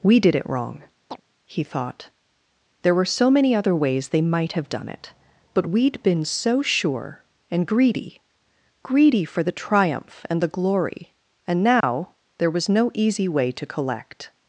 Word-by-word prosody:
We 220 +5 +7
did 180 -8 +4
it 140 - -3
wrong, 125 -2 -6 0.6
he - - -5
thought. - - -8 0.7
There 175 0 +4
were 185 +1 +2
so 245 +8 +3
many 270 -3 +5
other 200 -3 +1
ways 135 -4 -1
they 160 - +1
might 165 0 0
have 155 -5 -4
done - - -7
it, - - -15 0.4
but - - +1
we'd 245 +10 0
been 175 -6 +2
so 235 - 0
sure 285 - -1 0.3
and 175 0 0
greedy 240 +1 +1 0.6
greedy 270 - +5
for 165 +2 -3
the 180 - -1
triumph 195 -5 -1
and 170 0 -1
the 175 - +2
glory 180 0 -2 0.4
and 175 +1 0
now 235 -6 +2 0.3
there 170 -1 +2
was 175 +2 -2
no 225 +4 +3
easy 215 -3 0
way 140 -7 0
to 150 - -9
collect. 135 -4 -7
180 Hz, 165 wpm, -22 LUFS, 165-220 Hz, 0.7 s, We